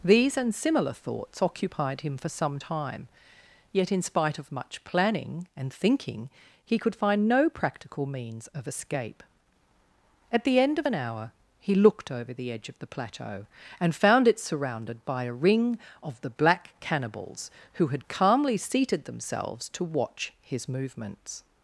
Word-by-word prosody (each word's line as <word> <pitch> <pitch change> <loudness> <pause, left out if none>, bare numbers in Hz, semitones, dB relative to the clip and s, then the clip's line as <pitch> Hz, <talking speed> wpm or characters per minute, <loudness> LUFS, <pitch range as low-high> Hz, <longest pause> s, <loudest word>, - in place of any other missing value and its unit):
These 235 +9 +7
and 250 -5 +1
similar 300 +8 +1
thoughts - - -6
occupied 150 -8 -2
him 150 -4 -5
for 165 - -6
some 145 -2 -3
time, 150 -1 -6 0.7
yet 190 -1 +2
in 190 -2 +2
spite 160 -5 0
of 155 0 -13
much 125 -3 -9
planning 180 -2 0
and 135 -1 -7
thinking 135 - 0 0.3
he 230 - +1
could 230 +1 -1
find 205 +1 +3
no 270 +7 +6
practical 145 - -4
means 115 -4 -9
of 145 -6 -10
escape. - - -6 1.1
At 235 -1 +2
the 255 -2 +6
end 280 +5 +4
of 330 -3 +1
an 280 -6 +1
hour 115 - -5 0.3
he 200 -1 +1
looked 205 -5 +6
over 120 -1 -7
the 125 0 -7
edge 110 -2 -9
of - - -16
the - - -11
plateau 100 +1 -10 0.3
and 170 -3 +2
found 235 - +7
it 225 -1 +7
surrounded 115 - -5
by 125 -1 -3
a 120 0 -5
ring 220 - +4 0.2
of 140 -6 -10
the 140 - -6
black 170 +8 +3
cannibals, 115 -9 -5 0.3
who 175 - +3
had 140 -2 -6
calmly 235 +5 +4
seated 215 - 0
themselves - - -6
to 180 - -4
watch 160 -3 -3
his 125 -3 -7
movements. 130 -5 -8
160 Hz, 165 wpm, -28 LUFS, 125-215 Hz, 1.1 s, These